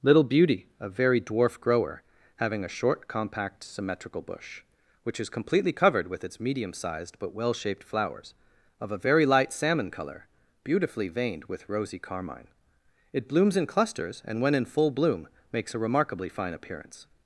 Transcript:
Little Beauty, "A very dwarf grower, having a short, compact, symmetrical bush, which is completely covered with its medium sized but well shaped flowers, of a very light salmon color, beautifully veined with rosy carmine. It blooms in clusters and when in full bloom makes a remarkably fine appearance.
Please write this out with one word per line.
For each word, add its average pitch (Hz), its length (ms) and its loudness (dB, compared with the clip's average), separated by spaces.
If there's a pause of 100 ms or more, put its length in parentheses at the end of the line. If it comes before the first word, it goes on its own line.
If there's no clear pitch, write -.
Little 147 200 8
Beauty, 135 440 4 (120)
"A 104 100 -8
very 123 320 2
dwarf 117 380 0
grower, 113 420 2 (360)
having 107 280 -2
a 87 100 -10
short, - 320 0
compact, 107 560 -6
symmetrical 90 600 -8
bush, - 400 -14 (400)
which - 160 -6
is 110 100 -6
completely 151 420 0
covered 117 360 2
with 90 160 -8
its 92 160 -12
medium 113 340 -4
sized 82 460 -8
but 92 160 -8
well 117 180 0
shaped 101 300 -4
flowers, 104 500 -6 (460)
of 104 120 -8
a 104 60 -4
very 147 300 4
light 135 260 4
salmon 147 380 0
color, 73 340 -10 (380)
beautifully 147 440 0
veined 92 380 -4
with - 240 -10
rosy 101 300 -4
carmine. 85 480 -8 (680)
It 131 140 -4
blooms 180 280 4
in 170 120 2
clusters - 580 -2
and 110 160 -2
when 143 140 4
in 127 100 2
full 151 240 2
bloom 127 380 0 (260)
makes 113 220 -4
a 117 40 -2
remarkably 110 500 0
fine 90 260 -6
appearance. - 500 -14 (200)